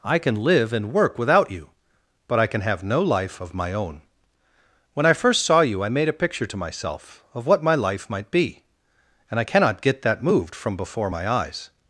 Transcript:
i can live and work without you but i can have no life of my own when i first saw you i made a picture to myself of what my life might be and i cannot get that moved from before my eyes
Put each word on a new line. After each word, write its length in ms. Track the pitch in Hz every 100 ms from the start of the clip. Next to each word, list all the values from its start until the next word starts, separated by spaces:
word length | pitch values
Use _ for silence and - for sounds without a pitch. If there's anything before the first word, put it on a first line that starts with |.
i 160 | 98 165
can 160 | 143
live 380 | 107 123 175 113
and 200 | 117 104
work 240 | 180 185 -
without 340 | 120 185 180
you 180 | 90 76 _ _ _ _ _ -
but 120 | 117
i 80 | 110
can 140 | 110
have 220 | 101 95
no 180 | 98 131
life 380 | 190 101 95 -
of 140 | 87
my 200 | 92 87
own 280 | 101 92 76 _ _ _ _ _ _ _ _ _
when 120 | -
i 80 | 160
first 320 | 156 247 233
saw 160 | - 160
you 220 | 147 98
i 60 | 101
made 200 | 131 156
a 40 |
picture 340 | 151 175 - 110
to 120 | 98
myself 680 | 82 - 85 69 - - _
of 120 | 120 123
what 160 | 196
my 140 | 156 160
life 340 | 95 98 -
might 220 | 101 104
be 320 | 175 143 - _ _ _ _ _ _ _
and 100 | 113
i 40 |
cannot 400 | 113 120 160 101
get 200 | 135 131
that 220 | 113 110
moved 320 | 139 196 85 -
from 200 | 113 95
before 340 | 95 - 101
my 200 | 85 98
eyes 420 | 120 78 - - _